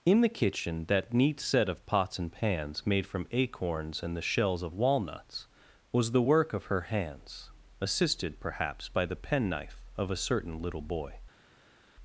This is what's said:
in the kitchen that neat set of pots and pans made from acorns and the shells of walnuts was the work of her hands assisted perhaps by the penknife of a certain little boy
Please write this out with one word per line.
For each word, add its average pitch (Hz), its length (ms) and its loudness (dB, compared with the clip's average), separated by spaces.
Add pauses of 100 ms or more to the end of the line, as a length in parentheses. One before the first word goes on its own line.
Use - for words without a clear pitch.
in 208 180 8
the 233 80 6
kitchen 85 560 0
that 98 280 2
neat 135 260 4
set 110 300 2
of - 160 -6
pots 95 320 2
and 85 140 -2
pans 78 560 -2
made 98 180 2
from 90 240 -4
acorns 82 720 -2
and 85 160 -4
the 82 100 -4
shells 92 360 0
of 85 120 -6
walnuts 104 720 -2 (440)
was 117 220 2
the 123 100 4
work 151 320 4
of 101 120 -4
her 95 280 -2
hands 82 580 -6 (300)
assisted 95 580 -2
perhaps - 520 -6
by 90 160 0
the 87 100 -4
penknife 92 680 -4 (100)
of 95 140 -2
a 92 120 -4
certain 85 360 -2
little 82 240 -4
boy 78 380 -6 (840)